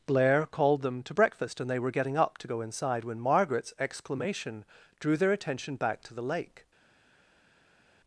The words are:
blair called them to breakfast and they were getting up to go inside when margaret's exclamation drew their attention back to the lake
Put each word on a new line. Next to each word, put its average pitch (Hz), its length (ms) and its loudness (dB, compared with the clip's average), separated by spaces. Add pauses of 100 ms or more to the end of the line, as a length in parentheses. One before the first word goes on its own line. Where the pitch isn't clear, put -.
blair 135 400 4
called 143 340 2
them 127 220 -4
to 139 100 -12
breakfast - 460 0
and 123 100 -4
they 127 100 0
were 127 120 0
getting 135 260 0
up - 220 2
to - 80 -12
go 120 160 -4
inside 117 420 -4
when 113 160 -6
margaret's 135 600 2
exclamation 135 840 -6 (360)
drew 151 180 2
their 190 140 4
attention 143 440 -4
back 113 280 -2
to - 100 -18
the 117 100 -6
lake 151 420 -6 (1400)